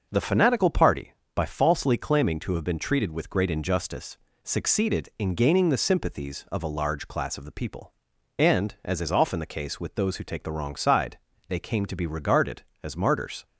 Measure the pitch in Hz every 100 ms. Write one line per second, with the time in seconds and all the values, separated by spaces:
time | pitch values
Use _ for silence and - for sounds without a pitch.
0 | _ 101 - 104 220 247 180 - 151 76
1 | - _ _ - - - 143 175 135 120
2 | - 151 113 80 - 85 76 82 - 143
3 | 98 80 - 95 92 78 80 90 - 67
4 | - - _ _ - - - - 220 92
5 | 73 - 98 87 123 185 180 131 - 185
6 | 90 - 71 71 - 87 80 76 76 76
7 | - 78 69 - 71 - 120 - - _
8 | _ _ _ - 160 110 101 - - 90
9 | 82 95 156 85 78 - 73 - 85 -
10 | 95 - - 82 - 78 73 73 - 123
11 | 62 - _ _ _ 87 - 110 98 85
12 | 82 78 78 139 143 60 _ _ 80 78
13 | 104 147 - - -